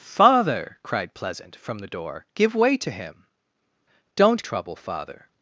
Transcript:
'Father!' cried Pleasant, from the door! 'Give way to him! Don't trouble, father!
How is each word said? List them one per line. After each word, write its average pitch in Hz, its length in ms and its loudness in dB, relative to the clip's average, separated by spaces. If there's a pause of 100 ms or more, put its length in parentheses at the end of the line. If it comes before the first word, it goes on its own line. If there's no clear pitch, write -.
'Father!' 196 760 2
cried 98 320 -6
Pleasant, 90 420 -10
from - 220 -10
the 98 100 -12
door! 82 480 -10
'Give 220 200 2
way 247 220 2
to 143 160 -6
him! 92 320 -14 (880)
Don't 220 300 4
trouble, 90 360 -6
father! - 540 -10 (120)